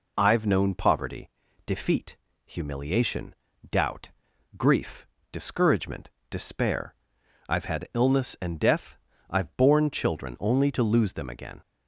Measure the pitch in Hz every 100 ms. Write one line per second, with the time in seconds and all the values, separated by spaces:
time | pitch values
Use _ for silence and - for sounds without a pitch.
0 | _ - 101 113 107 95 98 95 101 76
1 | 65 60 - _ _ _ - 95 - 175
2 | - - _ _ _ - 73 69 71 98
3 | 120 - 50 - _ _ - 98 71 -
4 | - _ _ _ _ 95 131 120 - -
5 | - _ _ 82 - - 180 101 - 60
6 | - _ _ 90 - - 117 67 50 _
7 | _ _ _ _ - 90 - 78 - 117
8 | 131 135 123 - 87 82 110 160 - -
9 | _ _ _ 95 87 - 131 151 151 -
10 | 104 78 65 60 107 131 143 135 110 117
11 | 104 - 67 60 52 50 _ _